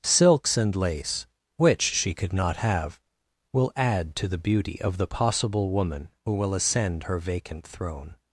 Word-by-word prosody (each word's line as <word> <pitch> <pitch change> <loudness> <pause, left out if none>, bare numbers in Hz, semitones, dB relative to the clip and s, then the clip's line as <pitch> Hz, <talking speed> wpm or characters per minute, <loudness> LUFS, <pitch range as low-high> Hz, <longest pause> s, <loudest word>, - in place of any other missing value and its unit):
Silks 170 -8 +7
and 105 -4 +1
lace 85 -9 -2 0.3
which - - +5
she - - +2
could 95 - -5
not 95 -2 -1
have 95 -10 -2 0.5
will 130 0 +1
add 95 -12 0
to 100 - -2
the 90 -1 -4
beauty 100 +3 -1
of 100 -4 -2
the - - -1
possible 105 -4 0
woman 85 -8 -3 0.2
who 110 - -1
will 100 -1 -1
ascend 90 -3 +1
her 90 -1 -3
vacant 85 -2 -7
throne. 80 -2 -10
95 Hz, 165 wpm, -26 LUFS, 85-105 Hz, 0.5 s, Silks